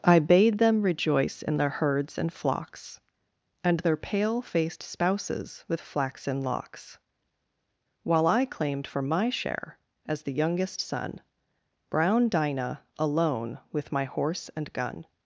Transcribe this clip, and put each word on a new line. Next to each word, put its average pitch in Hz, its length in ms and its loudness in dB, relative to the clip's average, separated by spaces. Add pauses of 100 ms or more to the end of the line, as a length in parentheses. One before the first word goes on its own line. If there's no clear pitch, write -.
"I 175 160 8
bade 190 380 6
them 226 240 4
rejoice 151 600 0
in 151 160 0
their 147 120 2
herds 143 480 0
and 165 160 -2
flocks, - 680 -4 (640)
And 175 180 4
their 160 160 2
pale 214 440 -2
faced 165 400 -2
spouses - 880 -4
with 165 120 -2
flaxen 135 640 -4
locks; - 560 -6 (1040)
While 160 220 2
I 214 200 4
claimed 143 420 -4
for - 140 -4
my 165 280 0
share, - 480 -6 (300)
as 151 160 -4
the 139 100 -6
youngest 170 480 -2
son, - 400 -6 (680)
Brown 208 400 2
Dinah 143 520 0 (160)
alone 143 600 0 (120)
with 147 200 -4
my 139 140 0
horse 147 500 -4
and 151 180 -6
gun. 127 320 -6 (200)